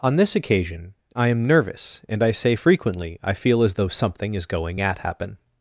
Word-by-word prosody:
On 130 Hz, 0 st, +2 dB
this 200 Hz, +4 st, +4 dB
occasion 90 Hz, -, -2 dB, 0.2 s
I 120 Hz, -1 st, +2 dB
am 120 Hz, -1 st, +1 dB
nervous 160 Hz, +4 st, +1 dB
and 110 Hz, +1 st, -1 dB
I 115 Hz, -, +4 dB
say 120 Hz, +3 st, +1 dB
frequently 105 Hz, -, +1 dB
I 95 Hz, -, -1 dB
feel 115 Hz, +4 st, +2 dB
as 110 Hz, -4 st, +3 dB
though 95 Hz, -1 st, -1 dB
something 100 Hz, +1 st, -2 dB
is 90 Hz, -4 st, -5 dB
going 85 Hz, +4 st, -5 dB
at 95 Hz, -2 st, -1 dB
happen. -, -, -7 dB
105 Hz, 205 wpm, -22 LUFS, 90-120 Hz, 0.2 s, this